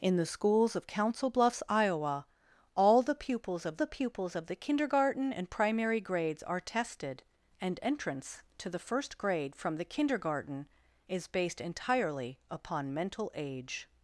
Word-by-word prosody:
In 185 -1 +4
the 170 - +3
schools 215 +6 +4
of 180 - -4
Council 225 +5 +1
Bluffs, 240 -1 +4
Iowa, 155 -10 +2 0.5
all 210 +6 +9
the 295 - +2
pupils 220 - -4
of 160 - -6
the - - +1
pupils 215 - -4
of 165 -1 -6
the 175 - -5
kindergarten 275 +1 +2
and 180 -5 -6
primary 225 +1 +2
grades 170 -6 -2
are 180 +1 -2
tested, 180 - -4 0.4
and 185 -2 -3
entrance 225 - -3
to 190 - -7
the 180 - -4
first 255 +9 -3
grade 160 -9 -1
from 170 -3 -3
the 175 - -3
kindergarten 160 - -1 0.4
is 185 -2 -4
based 175 -2 -1
entirely 160 - -1
upon 150 -4 -5
mental 195 +7 -3
age. 130 - -6
185 Hz, 155 wpm, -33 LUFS, 160-235 Hz, 0.5 s, all